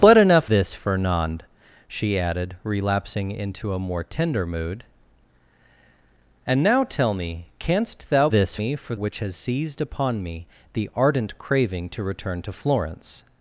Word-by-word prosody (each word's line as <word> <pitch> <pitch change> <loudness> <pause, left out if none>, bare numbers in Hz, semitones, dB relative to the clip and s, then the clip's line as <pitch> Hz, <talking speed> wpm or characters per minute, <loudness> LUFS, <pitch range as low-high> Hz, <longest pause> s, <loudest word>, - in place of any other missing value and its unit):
But 220 +3 +12
enough 175 - +8
this, 100 -5 +3
Fernand," 90 -4 -1 0.4
she 105 -3 -1
added, 90 +1 -2
relapsing 100 -1 -1
into 100 -1 -5
a - - -2
more 90 -2 -3
tender 160 - -1
mood. 85 +5 -5 1.7
"And 130 +3 +3
now 245 +6 +6
tell 130 - +1
me 85 -2 -6
canst 195 +7 -1
thou 140 0 +6
this 100 -5 +3
me 115 +7 -1
for 125 -4 -7
which 105 -1 -4
has 100 -5 -4
seized 140 - -2
upon 130 -7 -2
me 85 -1 -9 0.3
the 105 -3 -2
ardent 130 -3 +2
craving 95 -11 0
to 105 - -6
return 95 -2 -5
to 100 - -8
Florence?" 115 - -2
100 Hz, 150 wpm, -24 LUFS, 90-135 Hz, 1.7 s, But